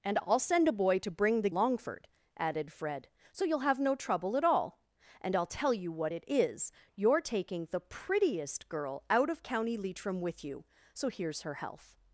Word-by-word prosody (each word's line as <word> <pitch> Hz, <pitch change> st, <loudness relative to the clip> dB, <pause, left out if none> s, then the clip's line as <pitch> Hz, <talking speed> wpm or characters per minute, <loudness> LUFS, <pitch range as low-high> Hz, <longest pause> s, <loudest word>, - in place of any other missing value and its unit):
"And 200 Hz, +1 st, 0 dB
I'll 220 Hz, +7 st, +5 dB
send 345 Hz, +4 st, +4 dB
a -, -, +7 dB
boy 190 Hz, -2 st, +3 dB
to 205 Hz, -, -5 dB
bring 210 Hz, +5 st, +3 dB
the 200 Hz, -, +2 dB
Longford," 230 Hz, +4 st, 0 dB, 0.3 s
added 155 Hz, -1 st, -2 dB
Fred, 150 Hz, -4 st, -6 dB, 0.2 s
"so 385 Hz, -, -3 dB
you'll 315 Hz, -5 st, +2 dB
have 275 Hz, 0 st, +3 dB
no 270 Hz, 0 st, +3 dB
trouble 185 Hz, -1 st, -1 dB
at 285 Hz, -, +1 dB
all; 335 Hz, -, +3 dB, 0.4 s
and 185 Hz, 0 st, -1 dB
I'll 175 Hz, -1 st, +2 dB
tell 275 Hz, +8 st, +1 dB
you 180 Hz, -7 st, -3 dB
what 160 Hz, 0 st, -3 dB
it 170 Hz, 0 st, -6 dB
is, 450 Hz, -, +1 dB, 0.2 s
you're 220 Hz, +11 st, +5 dB
taking 185 Hz, -, -4 dB
the 180 Hz, -, -1 dB
prettiest 270 Hz, -, -1 dB
girl 145 Hz, -4 st, -5 dB
out 250 Hz, +7 st, +5 dB
of 335 Hz, 0 st, -4 dB
County 230 Hz, -1 st, -1 dB
Leitrim 190 Hz, -1 st, -5 dB
with 175 Hz, -1 st, -5 dB
you 145 Hz, -2 st, -9 dB, 0.3 s
so 275 Hz, -, -3 dB
here's 170 Hz, -, -4 dB
her 150 Hz, -2 st, -7 dB
health." -, -, -11 dB
200 Hz, 200 wpm, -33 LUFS, 170-270 Hz, 0.4 s, a